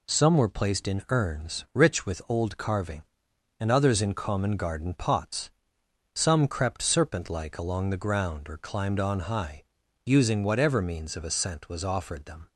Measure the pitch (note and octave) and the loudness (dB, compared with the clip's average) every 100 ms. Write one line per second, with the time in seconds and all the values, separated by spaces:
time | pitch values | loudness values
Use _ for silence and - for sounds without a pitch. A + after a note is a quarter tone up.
0 | - - D3+ E3+ A2 - G2+ G2 - G2 | -2 4 6 6 4 2 0 0 -2 -4
1 | - B2+ G2 D2+ D#2 - - A#2+ D#3 - | -2 0 0 -4 -8 -10 -6 4 4 4
2 | - F2+ - A#2 A2+ - - G#2 E2 D#2 | -6 -8 -2 0 0 -2 -2 -2 -2 -10
3 | - _ _ _ _ _ A2 C3 C#3 G#2 | -14 _ _ _ _ _ 2 4 4 4
4 | G2+ F#2+ - G2 G2 G#2 F2 D#2+ F2 F2 | 0 -2 -2 0 0 0 -2 -4 -6 -4
5 | - A#2+ - - - _ _ _ _ _ | 0 0 -2 -12 -12 _ _ _ _ _
6 | _ - - D#3+ C#3+ - B2 - - - | _ -2 2 4 4 2 -2 0 0 2
7 | D#3 F#2 - E2 D#2 - E2+ F2+ F#2+ F#2+ | 2 -2 -4 -6 -6 -6 -2 0 0 -2
8 | G2+ G2+ F#2 D2+ D2 D#2 - G#2 G2 G2+ | 0 0 -2 -4 -10 -12 -6 -4 0 0
9 | G2 G2 E2+ A2+ D#2+ D2 _ _ _ _ | 0 0 -2 -4 -4 -10 _ _ _ _
10 | - C#3 A2+ G#2 G2+ A2+ D3+ B2+ F2 E2 | 2 4 4 2 0 2 2 2 -2 -6
11 | D#2 F2+ D#2+ - G2 E2 - E2+ F#2 F#2 | -8 -8 -6 -4 -4 -8 -10 -6 -2 -4
12 | - D#2+ D2 E2 D#2+ | -4 -12 -12 -18 -18